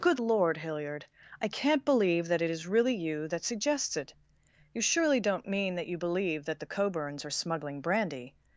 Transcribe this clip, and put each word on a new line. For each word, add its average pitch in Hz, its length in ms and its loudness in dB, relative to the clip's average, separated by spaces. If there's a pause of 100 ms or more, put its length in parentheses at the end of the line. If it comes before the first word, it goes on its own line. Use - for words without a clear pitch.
Good 339 180 4
Lord, 214 400 4
Hilliard, 151 480 -6 (360)
I 220 80 0
can't 285 340 2
believe 180 460 2
that 170 120 2
it 165 80 0
is 165 180 -4
really 233 280 2
you 160 320 -4
that 165 160 -4
suggests 254 540 -2
it! 139 160 -6 (600)
You 233 80 -4
surely 302 380 4
don't 190 260 0
mean 196 300 -2
that 175 120 -4
you 175 100 -4
believe 170 500 0
that 156 140 -4
the - 80 -10
Coburns 156 580 -2
are 143 60 -6
smuggling 147 500 -4
brandy?" 151 540 -2 (220)